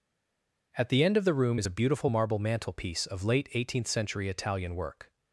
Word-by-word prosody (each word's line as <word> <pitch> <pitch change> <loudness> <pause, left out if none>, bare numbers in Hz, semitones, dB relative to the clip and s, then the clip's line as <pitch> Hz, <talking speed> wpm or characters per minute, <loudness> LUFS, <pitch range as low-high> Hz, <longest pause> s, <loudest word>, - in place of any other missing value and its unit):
At 125 - +1
the 130 +4 +5
end 195 +6 +5
of 210 - +3
the 180 - +5
room 125 -4 +2
is 105 -3 0
a 100 - -1
beautiful 130 - +1
marble 110 -3 +1
mantelpiece 110 -5 -3
of 100 +1 -8
late 135 +4 +2
eighteenth 120 -1 -2
century 100 -3 -1
Italian 95 -2 -4
work. 90 - -9
115 Hz, 190 wpm, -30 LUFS, 100-130 Hz, -, the